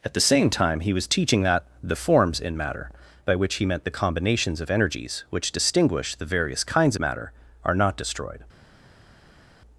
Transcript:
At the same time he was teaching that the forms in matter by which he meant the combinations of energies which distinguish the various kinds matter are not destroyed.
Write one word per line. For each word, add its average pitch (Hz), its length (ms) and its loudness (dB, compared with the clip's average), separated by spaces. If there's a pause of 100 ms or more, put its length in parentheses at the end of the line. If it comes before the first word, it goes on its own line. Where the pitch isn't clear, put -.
At - 100 -6
the 107 60 0
same 254 300 4
time 82 300 2
he 95 140 0
was 92 140 -2
teaching 123 360 2
that 87 200 2 (200)
the 87 120 -2
forms 104 440 2
in 82 180 -6
matter 73 320 -8 (360)
by 92 100 4
which 92 200 -2
he 104 100 0
meant 90 180 -2
the 92 80 -4
combinations 90 680 0
of 80 120 -4
energies 87 580 -2
which - 220 -4
distinguish 98 640 0
the - 100 -10
various 78 380 -2
kinds 156 360 2
matter 60 320 -4 (320)
are 90 120 0
not 98 220 2
destroyed. - 460 -10 (1400)